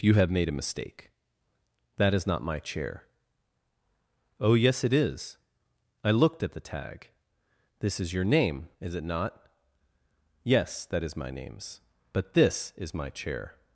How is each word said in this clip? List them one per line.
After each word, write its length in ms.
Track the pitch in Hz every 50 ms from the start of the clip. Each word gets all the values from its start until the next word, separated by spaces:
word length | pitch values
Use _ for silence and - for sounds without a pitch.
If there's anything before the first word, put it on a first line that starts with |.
"You 140 | - 104 104
have 160 | 104 92 85
made 180 | 92 90 85 80
a 20 |
mistake. 600 | 73 67 - - - - - 50 _ - - _ _ _ _ _ _ _ _ _ _ _ _ _ _ _ _ _ _
That 160 | - 101 98 98
is 120 | 95 -
not 160 | 98 85 65 60
my 160 | 82 78 73
chair." 480 | - - - 82 71 52 50 - _ _ _ _ _ _ _ _ _ _ _ _ _ _ _ _ _ _ _ _ _ _ _ _ _ _ _ _
"Oh 160 | - 107 120
yes, 280 | 117 113 127 131 - -
it 80 | 117
is. 460 | 123 151 143 85 67 65 - - - _ _ _ _ _ _ _ _ _ _ _ _ _ -
I 80 | 107
looked 300 | 107 113 151 160 165 -
at 120 | - 82 -
the 60 | 78
tag. 520 | _ - - 73 67 53 - - - _ _ _ _ _ _ _ _ _ _ _ _ _ _ _
This 200 | - 101 - -
is 120 | 92 85
your 120 | 95 92 92
name, 460 | 101 131 160 131 87 71 67 82 - _ _
is 160 | - 87 85
it 80 | 85 76
not?" 440 | 82 85 82 92 - - - _ _ _ _ _ _ _ _ _ _ _ _ _ _ _ _ _ _ _ _ _
"Yes, 420 | 117 127 113 87 - - - -
that 160 | _ - 85 80
is 120 | 78 -
my 140 | - 67 64
names; 520 | 65 67 65 - - 98 - - - - _ _ _ _ _ _ -
but 200 | 98 92 - _
this 400 | 170 156 - - - - - _
is 180 | - - 80 -
my 160 | 82 71 67
chair." 520 | - - - - 69 58 50 - - _ _ _ _